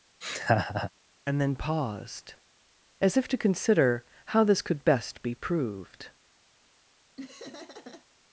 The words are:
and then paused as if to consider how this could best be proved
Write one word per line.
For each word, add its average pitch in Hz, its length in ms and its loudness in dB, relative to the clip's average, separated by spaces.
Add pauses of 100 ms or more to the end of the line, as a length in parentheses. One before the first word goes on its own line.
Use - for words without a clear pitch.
(1200)
and 143 160 0
then 139 140 0
paused 120 800 -6 (680)
as 196 160 2
if 254 100 2
to 262 100 0
consider 165 680 2 (220)
how 220 160 4
this 202 180 4
could 151 240 -4
best 131 380 2
be 120 120 -4
proved 110 760 -4 (2250)